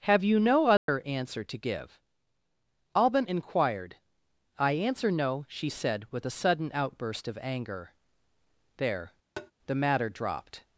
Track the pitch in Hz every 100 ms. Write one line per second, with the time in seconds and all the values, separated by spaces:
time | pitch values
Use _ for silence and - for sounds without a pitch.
0 | - 202 196 214 220 285 294 208 - 139
1 | 139 139 127 113 104 113 123 92 64 _
2 | _ _ _ _ _ _ _ _ _ 196
3 | 247 269 226 180 - 185 139 101 90 -
4 | _ _ _ _ _ - 139 151 220 262
5 | 226 170 135 135 143 - 151 - 135 107
6 | 110 123 127 - 185 165 156 143 135 -
7 | 117 110 - 107 131 127 110 95 87 _
8 | _ _ _ _ _ _ _ - 131 95
9 | 85 _ _ - - _ - 135 143 139
10 | 113 - 110 71 _ - _